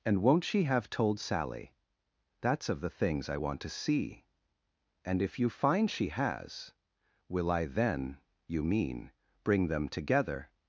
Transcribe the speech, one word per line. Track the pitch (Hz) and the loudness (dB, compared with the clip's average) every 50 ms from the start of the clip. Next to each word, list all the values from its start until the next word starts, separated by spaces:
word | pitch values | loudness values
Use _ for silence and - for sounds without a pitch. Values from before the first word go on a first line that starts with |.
| _ | _
"And | 110 104 95 95 | 2 2 4 6
won't | 123 147 175 - | 6 6 4 2
she | - - 208 170 | 0 0 0 2
have | 139 135 123 110 - | 2 0 0 -2 -2
told | - - 113 107 107 107 | -2 2 2 2 2 0
Sally?" | - - 107 85 76 64 58 57 53 - _ _ _ _ _ _ _ _ _ _ _ _ _ _ | -2 -4 -2 -2 -2 -4 -6 -10 -12 -14 _ _ _ _ _ _ _ _ _ _ _ _ _ _
"That's | - 120 143 - - - | -2 -2 -2 0 -2 -4
of | 95 73 | -4 -2
the | 78 85 | -4 -6
things | - - - 87 78 71 67 - | -2 0 0 2 2 0 -2 -4
I | 73 | -4
want | 73 76 71 71 69 | -2 -2 -4 -4 -4
to | - 80 | -8 -10
see." | - - - - 151 143 87 57 - - _ _ _ _ _ _ _ _ _ _ _ _ _ _ _ _ _ | -10 -6 -2 0 0 0 -2 -4 -8 -16 _ _ _ _ _ _ _ _ _ _ _ _ _ _ _ _ _
"And | 92 92 90 | -2 0 0
if | 95 92 - - | 0 0 0 0
you | 127 117 | 0 0
find | - - - 139 160 202 220 - | 0 2 2 2 4 4 2 0
she | - - 101 78 | 0 -2 -2 -2
has,?" | - 113 139 117 69 50 50 - - - - - _ _ _ _ _ _ _ _ _ _ _ _ | 0 -2 -2 -2 -2 -4 -10 -12 -14 -14 -16 -16 _ _ _ _ _ _ _ _ _ _ _ _
"Will | 90 90 85 85 | -2 0 2 2
I | 87 85 85 | 2 0 0
then, | 69 65 107 120 113 85 67 65 65 69 - _ _ _ _ _ | 0 0 0 2 2 0 -2 -4 -6 -8 -12 _ _ _ _ _
you | - 85 78 73 | -4 -2 0 0
mean, | 82 101 110 90 67 62 58 55 - _ _ _ _ _ _ _ | 2 2 2 0 0 -4 -8 -10 -12 _ _ _ _ _ _ _
bring | 107 104 95 92 78 | 2 4 4 4 2
them | 80 73 76 73 | 0 -2 -2 -2
together?" | - 92 78 - 127 143 120 - 71 67 71 - _ _ _ | -4 -6 -2 0 0 0 0 -2 -6 -8 -10 -14 _ _ _